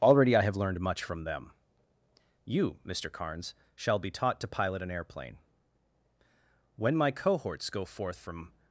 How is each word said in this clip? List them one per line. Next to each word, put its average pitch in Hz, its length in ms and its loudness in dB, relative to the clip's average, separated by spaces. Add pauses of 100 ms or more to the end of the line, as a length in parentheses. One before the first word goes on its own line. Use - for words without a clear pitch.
Already 127 340 8
I 107 60 8
have 98 160 2
learned 95 220 0
much 90 240 -2
from 82 220 -6
them. 73 260 -6 (960)
You, 127 380 0
Mister 87 260 -6
Carnes 82 440 -8 (220)
shall 107 240 0
be 92 100 -6
taught 127 300 -4
to 110 80 -6
pilot 95 340 -4
an 90 100 -6
airplane. 73 460 -10 (1400)
When 117 180 2
my 147 160 2
cohorts 139 580 -2
go 98 160 -6
forth 90 360 -6
from 85 320 -12 (200)